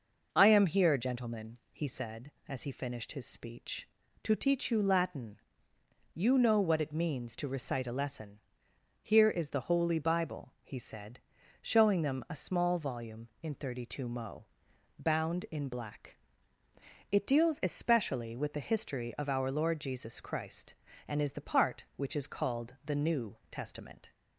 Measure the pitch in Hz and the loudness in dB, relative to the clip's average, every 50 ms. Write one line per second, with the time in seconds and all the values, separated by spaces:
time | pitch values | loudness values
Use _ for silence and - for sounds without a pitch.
0 | _ _ _ _ _ _ _ 160 190 214 214 208 202 165 151 196 185 165 147 127 | _ _ _ _ _ _ _ 6 8 8 8 8 6 4 4 4 4 4 4 2
1 | 120 127 123 123 123 117 117 110 110 113 113 - _ _ _ - 156 131 - - | 0 -2 -4 -2 -4 -6 -6 -6 -8 -10 -14 -16 _ _ _ -6 -4 -2 -2 -2
2 | 123 110 110 117 123 139 _ _ _ - 143 127 - 143 127 - 135 123 123 117 | -4 -4 -6 -10 -12 -14 _ _ _ -8 -6 -4 -4 -6 -4 -6 -6 -6 -4 -6
3 | - - - 139 120 - - - - 117 117 120 _ - - - - _ _ _ | -8 -6 -6 -4 -2 -2 -4 -4 -6 -12 -12 -10 _ -10 -10 -10 -10 _ _ _
4 | _ _ _ _ _ - 214 214 - 269 277 269 - - 240 214 202 196 190 185 | _ _ _ _ _ 0 0 2 4 2 2 2 0 0 2 2 4 4 4 2
5 | 180 185 - 135 120 107 101 _ _ _ _ _ _ _ _ _ _ _ _ _ | 2 0 -4 -8 -8 -8 -12 _ _ _ _ _ _ _ _ _ _ _ _ _
6 | _ _ _ 156 180 240 269 262 240 226 214 214 196 160 160 156 156 - 147 160 | _ _ _ 0 2 4 4 6 6 6 6 4 4 2 2 2 0 -2 0 -2
7 | 170 170 143 127 120 120 - - - 131 135 135 - - 156 131 127 123 120 135 | 0 0 0 -2 -4 -6 -4 -4 -4 -4 -2 -2 0 0 0 0 -2 -2 -2 -2
8 | 143 143 - - 110 101 101 - _ _ _ _ _ _ _ _ _ _ _ _ | -2 -2 -4 -6 -8 -10 -14 -20 _ _ _ _ _ _ _ _ _ _ _ _
9 | _ - 214 220 214 214 - 175 156 - - 135 - - 175 170 170 170 165 160 | _ 4 6 6 6 6 4 0 -2 0 -2 -4 0 2 2 2 4 2 0 2
10 | 143 165 165 170 165 139 117 80 - - _ _ _ - 143 123 - - - 107 | 2 2 2 2 0 -2 -6 -10 -10 -14 _ _ _ -8 -8 -6 -6 -6 -8 -8
11 | 104 107 123 - _ _ _ _ _ - _ _ - - - 226 220 214 196 175 | -10 -12 -14 -16 _ _ _ _ _ -20 _ _ -8 2 6 6 6 6 4 2
12 | 156 143 131 131 - _ 151 - - - 190 175 175 175 180 170 151 139 123 120 | 2 0 0 -2 -4 _ -4 -4 -2 0 0 2 2 2 0 0 -2 -4 -4 -4
13 | 117 113 110 113 113 - _ _ - 160 143 _ - 131 123 123 120 _ - - | -8 -8 -10 -12 -14 -16 _ _ -6 -6 -6 _ -6 -6 -4 -6 -6 _ -6 -6
14 | 127 120 120 120 117 101 71 - 110 _ _ _ _ _ _ _ _ _ _ - | -4 -4 -4 -4 -4 -6 -8 -12 -14 _ _ _ _ _ _ _ _ _ _ -4
15 | 139 160 156 160 160 160 170 180 170 - - 151 143 131 123 123 117 107 - - | -2 0 0 0 0 -2 -2 -4 -4 -6 -6 -4 -4 -4 -4 -6 -6 -8 -10 -16
16 | - - - _ _ _ _ _ _ _ _ _ _ _ _ - - - - - | -20 -20 -20 _ _ _ _ _ _ _ _ _ _ _ _ -20 -20 -20 -20 -20
17 | - _ - 202 - - 269 302 330 330 294 - - 180 - - - - 233 226 | -6 _ -2 0 2 4 4 6 6 4 2 0 -2 -2 -2 -2 2 2 2 2
18 | - - 147 123 117 113 117 120 143 143 - 147 - - 226 214 - - - 127 | 2 0 -2 -4 -4 -6 -4 -2 -4 -2 -2 -4 0 0 0 0 0 -4 -4 -4
19 | 117 120 - - 143 147 135 135 131 135 135 151 156 165 165 151 - 139 127 123 | -4 -4 -4 -4 -4 -2 0 0 0 0 0 0 0 0 0 -2 -4 -6 -4 -4
20 | - 117 - - - - - 127 104 98 - - - - - _ _ - - - | -4 -4 -6 -6 -4 -4 -6 -6 -4 -4 -6 -6 -6 -8 -12 _ _ -20 -20 -20
21 | - - 147 147 147 139 - - - - - 285 185 131 120 - - _ _ - | -8 -4 0 0 0 0 -2 -6 -8 0 2 2 2 2 0 -8 -18 _ _ -6
22 | 139 135 - 151 135 - - - 156 131 120 117 117 113 - _ _ - 147 143 | -4 -2 -2 -4 -4 -4 -4 -2 -2 -2 -2 -4 -6 -10 -14 _ _ -2 -2 0
23 | 147 160 165 135 117 104 113 _ _ _ - - 117 120 - - 101 - - - | 2 0 0 0 -2 -6 -10 _ _ _ -10 -4 -4 -4 -4 -6 -12 -12 -16 -16
24 | - - _ _ _ _ _ | -20 -20 _ _ _ _ _